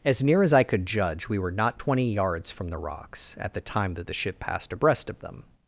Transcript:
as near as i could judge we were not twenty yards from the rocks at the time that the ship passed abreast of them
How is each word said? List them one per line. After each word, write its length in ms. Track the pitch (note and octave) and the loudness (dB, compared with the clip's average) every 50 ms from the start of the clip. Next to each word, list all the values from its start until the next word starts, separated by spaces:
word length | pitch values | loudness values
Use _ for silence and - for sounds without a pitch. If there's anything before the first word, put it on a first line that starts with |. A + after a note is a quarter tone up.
| - | 2
as 200 | C#3+ C3 - C3 | 2 2 4 4
near 180 | C#3+ D#3+ G3 | 4 6 6
as 100 | G3+ D#3 | 6 8
i 120 | C#3+ C3 B2+ | 8 6 6
could 240 | - A2 G2+ F#2 | 6 2 0 0
judge 420 | F2+ G#2+ G#2+ G2 E2+ D#2 E2+ - - | 0 0 0 0 0 -2 -6 -4 -4
we 80 | G#2+ | -2
were 140 | G2 F#2 F2+ | -2 -2 -2
not 280 | F2+ G2+ A2 A#2+ - | -2 0 0 0 -2
twenty 360 | - - C#3+ C3+ B2+ B2+ A#2+ G#2 | -2 -2 0 2 2 2 0 0
yards 380 | G2+ F#2+ F#2+ E2+ E2+ E2+ - | 0 0 0 -2 -4 -6 -10
from 180 | - - F#2+ E2+ | -8 -8 -8 -6
the 80 | E2 | -6
rocks 580 | D#2+ D#2+ D2+ C#2+ - - - - - - - - | -6 -6 -8 -8 -10 -14 -14 -10 -10 -8 -8 -8
at 160 | - - G2+ - | -8 -10 -8 -8
the 60 | - | -8
time 360 | - - - G#2+ G2+ F#2 F2 | -10 -4 -2 -2 -2 -2 -4
that 120 | E2+ E2+ | -6 -8
the 60 | - F2+ | -8 -6
ship 260 | - - G2+ F2+ - | -4 -4 -6 -6 -6
passed 320 | - - F2 - - - | -6 -6 -6 -6 -6 -8
abreast 380 | F#2+ G#2+ C#3+ D#3 D3+ - - - | -4 2 4 4 4 2 -2 -8
of 100 | - _ | -10 _
them 240 | - - - - - - _ _ _ | -12 -14 -14 -14 -18 -20 _ _ _